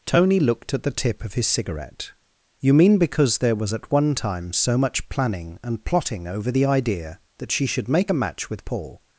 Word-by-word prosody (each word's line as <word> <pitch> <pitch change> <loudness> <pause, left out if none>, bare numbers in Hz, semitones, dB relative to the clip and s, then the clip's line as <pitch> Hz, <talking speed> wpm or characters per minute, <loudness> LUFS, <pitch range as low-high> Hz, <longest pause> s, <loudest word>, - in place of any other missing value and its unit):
Tony 190 +3 +4
looked 120 -2 0
at 135 - -2
the 145 - -1
tip 120 -4 -3
of 110 -4 -9
his 120 -3 +1
cigarette. 75 -7 -3 0.5
"You 135 +1 +4
mean 185 +8 +8
because 145 - +2
there 120 -1 +1
was 110 0 -3
at 110 - -8
one 145 0 +3
time 90 -7 -5
so 120 +8 +3
much 135 0 -1
planning 90 -10 -4
and 115 -2 -6
plotting 120 - -2
over 105 +7 -4
the 135 +2 +2
idea 110 -13 -1 0.2
that - - -9
she 140 - +1
should 125 - -3
make 180 +7 +2
a 190 - +2
match 120 - -3
with - - -9
Paul - - -8
120 Hz, 210 wpm, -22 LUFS, 105-145 Hz, 0.5 s, mean